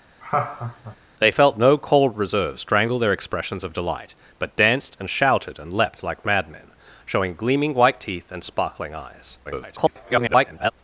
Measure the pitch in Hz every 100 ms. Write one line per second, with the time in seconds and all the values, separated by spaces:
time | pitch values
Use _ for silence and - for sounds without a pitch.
0 | _ _ - 147 - - 120 - 107 -
1 | _ _ 110 - 143 104 123 147 - 143
2 | 135 107 98 104 82 - - 104 113 123
3 | 113 92 - - - - 92 82 87 73
4 | - - - _ 90 - 110 131 - -
5 | 92 - 135 110 - 71 76 98 110 -
6 | 87 80 104 101 80 76 - _ - -
7 | - 110 95 85 113 139 147 127 127 131
8 | - 87 - 92 - - 85 - 78 78
9 | 65 - - - - 69 98 - - -
10 | - 123 120 123 139 - - _